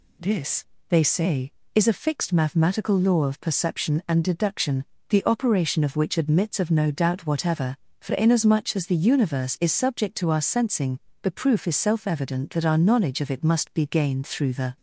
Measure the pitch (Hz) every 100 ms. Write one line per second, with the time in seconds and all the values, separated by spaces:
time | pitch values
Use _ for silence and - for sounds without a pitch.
0 | _ _ 170 208 135 - - - _ 170
1 | 156 - 165 139 131 _ - 220 226 -
2 | - 311 - 170 156 165 165 185 202 190
3 | 190 175 139 139 - - 165 - - 151
4 | - 165 170 170 208 - - 135 - -
5 | _ 202 - 226 254 202 165 - 147 151
6 | 156 - 147 156 214 - 165 156 151 143
7 | 170 175 156 143 175 165 127 139 - -
8 | - 196 220 240 214 214 - 196 - 170
9 | 185 277 190 135 131 - 165 - 254 -
10 | 208 - 170 156 - 240 233 - 135 131
11 | - - 190 - 277 220 180 - 208 220
12 | 202 151 135 131 135 170 160 156 180 240
13 | 165 127 139 135 156 165 - - 147 160
14 | 143 131 135 - 139 131 127 -